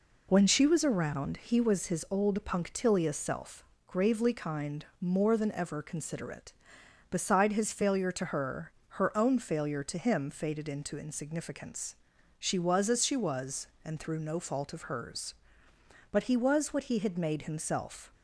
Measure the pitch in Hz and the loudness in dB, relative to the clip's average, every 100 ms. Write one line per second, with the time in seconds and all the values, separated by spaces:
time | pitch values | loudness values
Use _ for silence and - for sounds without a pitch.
0 | _ _ - 190 196 - 285 330 302 196 | _ _ 4 6 6 6 6 6 4 2
1 | 151 143 151 165 - 240 233 190 - 160 | 0 -2 -4 -6 0 2 4 2 0 -4
2 | - 196 202 202 - 180 165 - 240 196 | -2 0 0 0 -2 -4 -4 0 2 4
3 | 160 143 - 120 - - _ _ _ 180 | 2 -2 -4 -6 -8 -18 _ _ _ 0
4 | 208 220 240 240 165 151 147 147 - _ | 2 4 0 0 -6 -4 -4 -6 -12 _
5 | 180 185 208 226 214 - 175 151 - 160 | 0 2 4 4 2 -2 -4 -6 -6 -8
6 | - - - - - _ - - - - | -6 -8 -8 -12 -16 _ -20 -20 -20 -20
7 | _ 180 - 190 214 208 214 - 202 190 | _ -4 2 4 6 4 -2 0 2 2
8 | 185 - 180 151 135 - 160 _ _ - | 0 -2 -4 -2 -2 -6 -10 _ _ 0
9 | 190 214 240 254 - 156 147 143 139 175 | 0 4 4 2 0 -2 0 -2 -4 -2
10 | 247 180 139 - 156 151 151 143 147 147 | 2 2 0 -4 -4 -4 -6 -6 -6 -8
11 | 156 - 147 160 - 135 - - - - | -8 -10 -6 -6 -8 -12 -12 -10 -12 -12
12 | _ _ _ _ - 190 175 180 202 240 | _ _ _ _ -2 0 4 4 4 2
13 | - 277 185 131 131 - - _ 156 160 | 2 2 0 -2 -4 -8 -10 _ -10 -8
14 | - 160 156 165 - 139 143 165 - 127 | -6 -6 -4 -6 -4 -4 -4 -10 -8 -8
15 | - - - - _ - - _ _ - | -6 -10 -10 -12 _ -20 -20 _ _ -20
16 | _ 208 - 247 254 302 285 285 - 233 | _ 0 2 2 4 4 2 -4 0 0
17 | 202 175 160 156 - 156 - 143 - - | 0 0 -2 -2 -4 -6 -2 -4 -4 -14
18 | - _ | -18 _